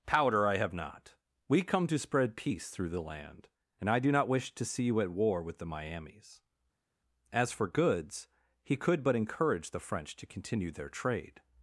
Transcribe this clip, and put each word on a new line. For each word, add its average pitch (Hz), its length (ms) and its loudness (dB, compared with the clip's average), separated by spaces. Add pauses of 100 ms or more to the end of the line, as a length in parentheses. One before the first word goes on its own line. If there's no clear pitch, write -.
"Powder, 117 420 6
I 101 100 4
have 98 160 0
not; 78 420 -10 (320)
we 156 140 4
come 185 240 2
to 160 140 0
spread 131 360 2
peace - 360 -6
through 90 180 -4
the 85 140 -4
land, 76 460 -12 (300)
and 92 80 -2
I 117 120 4
do 135 120 2
not 143 160 4
wish 131 280 -2
to 156 100 -2
see 127 200 -2
you 113 140 2
at 95 120 0
war 92 320 2
with 82 160 -8
the 82 60 -8
Miamis." 80 760 -10 (920)
As 120 200 0
for 104 160 0
goods, 95 580 0 (380)
he 139 120 0
could 165 280 0
but 131 100 4
encourage 110 560 0
the - 80 -8
French - 380 -6
to - 100 -14
continue 92 460 -4
their 71 180 -10
trade. - 500 -4 (220)